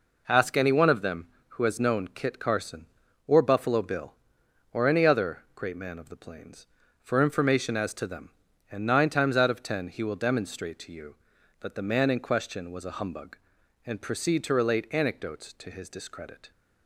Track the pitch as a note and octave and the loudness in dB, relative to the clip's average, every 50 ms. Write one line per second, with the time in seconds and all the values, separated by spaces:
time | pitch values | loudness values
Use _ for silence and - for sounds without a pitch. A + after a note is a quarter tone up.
0 | _ _ _ _ _ - A#2+ B2+ B2+ - - C#3+ C3 C3+ C3+ D3 E3 D#3+ C#3 G#2 | _ _ _ _ _ 4 4 4 4 4 2 2 4 4 6 6 6 6 4 2
1 | F#2+ F#2+ F2 E2 F2 - _ _ _ _ - - A#2+ A2+ G#2 - B2 A#2+ A2+ G#2 | 0 -4 -4 -6 -10 -16 _ _ _ _ -4 -2 -2 0 0 2 2 2 2 0
2 | F#2 F2+ _ - - C3 - - - B2 A2 G2 - - - D#2+ E2 _ _ _ | -2 -6 _ -6 -6 -6 -6 -4 -2 0 0 0 -2 -8 -14 -16 -18 _ _ _
3 | _ _ _ _ _ - C#3+ D#3+ C#3 B2 C3+ B2+ - C3 A#2+ A2+ G2 F#2 F#2+ E2+ | _ _ _ _ _ 4 6 6 6 6 2 2 2 0 0 0 0 -2 -6 -6
4 | C#2+ - _ _ _ _ _ _ _ _ _ _ _ _ - A#2 A#2+ C3+ D#3 E3+ | -6 -12 _ _ _ _ _ _ _ _ _ _ _ _ -4 0 2 2 4 6
5 | E3 D#3 C#3+ A2+ G2 E2+ D#2+ - _ _ _ - G#2 F#2+ F2 F2 F#2+ F2+ E2+ E2 | 6 6 6 4 2 -2 -4 -10 _ _ _ -8 -8 -8 -8 -8 -10 -10 -10 -10
6 | D#2+ D2 - - - - E2 - - - - - - _ _ _ _ _ _ _ | -12 -14 -18 -16 -16 -18 -16 -16 -18 -20 -20 -20 -20 _ _ _ _ _ _ _
7 | _ - B2+ B2+ C#3+ D3 - - C#3+ C3+ C3+ B2+ - - A2+ A2 G#2+ G#2 - - | _ 0 2 4 4 4 2 2 4 4 4 2 2 0 -2 -2 -2 -4 -4 -6
8 | A2+ F#2 F2+ D#2 - - _ _ _ _ _ _ _ _ G#2 G2+ G#2+ A2+ B2 C#3 | -6 -6 -6 -12 -14 -18 _ _ _ _ _ _ _ _ -8 -4 0 2 4 4
9 | D3+ D3+ - D3 C#3 C#3 B2 B2+ B2+ B2 A#2+ - - - A2 F#2+ F2+ F2 - - | 4 4 2 2 2 4 4 4 4 4 2 -2 -4 -6 -4 -4 -4 -8 -6 -4
10 | A2+ G#2+ G#2 F2+ A#2 A#2+ B2+ A#2+ G2 - - - F#2+ E2+ D#2+ - - - E2+ D#2+ | -4 -4 -2 0 0 0 0 0 -2 -4 -8 -8 -8 -8 -8 -12 -16 -16 -14 -14
11 | D2+ D2 C#2+ _ _ _ _ _ _ _ _ _ - G2+ _ - G2 G2+ A2 B2+ | -14 -16 -18 _ _ _ _ _ _ _ _ _ -12 -10 _ -6 -4 0 0 2
12 | C3+ C3+ B2+ A#2+ - - B2 A2 - - - G2+ F2 F2 F2 F2+ F2 F2+ - - | 2 2 0 -2 -2 -2 -2 -2 -2 -6 -12 -12 -10 -10 -12 -10 -10 -10 -8 -6
13 | G#2 F#2 D#2+ D2+ C#2 C#2 - _ _ _ _ _ _ _ _ _ _ B2 A2+ G2 | -8 -8 -8 -10 -14 -16 -20 _ _ _ _ _ _ _ _ _ _ -10 -10 -8
14 | - - A#2 - - F3 E3+ D#3 - - C#3 B2+ A#2 A#2 A#2 A2+ A2 - - D#3 | -6 -8 -6 -4 -2 0 0 -2 0 0 0 2 2 2 0 0 -2 -4 -2 -2
15 | D3+ B2 - _ - E2+ D#2 - - - - _ - F#2 F2+ F#2+ F#2 - - F#2 | -2 -2 -2 _ -10 -10 -10 -12 -16 -20 -20 _ -18 -14 -14 -14 -14 -12 -14 -14
16 | - - - - E2 - - _ - - _ _ _ _ _ _ _ | -14 -14 -14 -14 -14 -14 -16 _ -20 -20 _ _ _ _ _ _ _